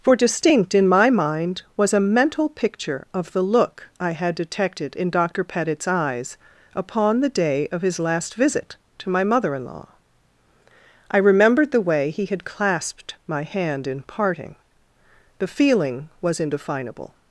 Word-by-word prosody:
For 260 Hz, -, +6 dB
distinct 240 Hz, -, +3 dB
in 195 Hz, -1 st, +6 dB
my 195 Hz, +7 st, +6 dB
mind 175 Hz, -, 0 dB, 0.2 s
was 205 Hz, 0 st, +2 dB
a 205 Hz, -, +5 dB
mental 255 Hz, +10 st, +2 dB
picture 200 Hz, -, -5 dB
of 185 Hz, -1 st, -6 dB
the 185 Hz, -, +1 dB
look 220 Hz, +4 st, +1 dB
I 175 Hz, -1 st, -2 dB
had 175 Hz, +1 st, -3 dB
detected 175 Hz, -3 st, -4 dB
in 180 Hz, -1 st, -3 dB
Doctor 175 Hz, +2 st, 0 dB
Pettit's 160 Hz, -3 st, -4 dB
eyes 145 Hz, -9 st, -2 dB, 0.4 s
upon 215 Hz, +3 st, 0 dB
the 280 Hz, +1 st, +2 dB
day 150 Hz, -, 0 dB
of 180 Hz, 0 st, -5 dB
his 185 Hz, -3 st, -1 dB
last 165 Hz, 0 st, -2 dB
visit 270 Hz, +6 st, -1 dB, 0.2 s
to 190 Hz, -, -7 dB
my 185 Hz, +1 st, +2 dB
mother 210 Hz, -, +1 dB
in 135 Hz, -2 st, -6 dB
law. 75 Hz, -, -15 dB, 1.2 s
I 200 Hz, -, +3 dB
remembered 210 Hz, +9 st, +6 dB
the 240 Hz, -, +3 dB
way 155 Hz, -7 st, 0 dB
he 200 Hz, +6 st, -4 dB
had 195 Hz, -2 st, -6 dB
clasped 195 Hz, -6 st, -3 dB
my 150 Hz, -3 st, -4 dB
hand 155 Hz, -6 st, -4 dB
in 135 Hz, 0 st, -6 dB
parting. 190 Hz, +5 st, -4 dB, 0.8 s
The 190 Hz, -, -3 dB
feeling 180 Hz, -, +1 dB
was 170 Hz, -1 st, -2 dB
indefinable. 145 Hz, -4 st, -6 dB
185 Hz, 160 wpm, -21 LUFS, 160-210 Hz, 1.2 s, For